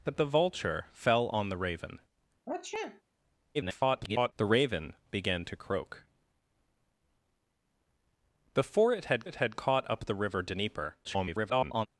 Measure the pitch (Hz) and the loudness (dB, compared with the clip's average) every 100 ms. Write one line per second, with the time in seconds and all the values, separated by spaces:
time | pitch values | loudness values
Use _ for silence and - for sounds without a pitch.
0 | - 143 147 151 180 - 90 80 - - | -4 0 4 4 4 0 -2 -4 -6 0
1 | 123 117 120 107 101 90 90 82 - - | 4 4 4 0 0 -2 -2 -4 -8 -14
2 | _ _ _ _ - 349 - 440 392 - | _ _ _ _ -8 -8 -6 -8 -8 -12
3 | _ _ _ _ _ 113 92 - 131 131 | _ _ _ _ _ -6 -6 -2 0 0
4 | - 110 123 - 104 117 139 90 85 - | -2 0 -2 0 2 4 2 -2 -6 -14
5 | _ 104 95 90 85 - - 95 - - | _ -4 -2 -2 -4 -12 -4 -4 -4 -16
6 | _ _ _ _ _ _ _ _ _ _ | _ _ _ _ _ _ _ _ _ _
7 | _ _ _ _ _ _ _ _ _ _ | _ _ _ _ _ _ _ _ _ _
8 | _ _ _ _ _ - - - 226 220 | _ _ _ _ _ -2 2 4 4 4
9 | - 123 - - 120 - - 131 - 110 | 0 -2 -2 -2 -2 0 2 2 0 -4
10 | - 101 104 95 92 95 104 - 73 - | -2 -2 0 -2 -2 -2 -4 -4 -8 -8
11 | - 98 92 95 107 127 131 120 107 | -4 -2 -2 -2 0 0 0 -2 -4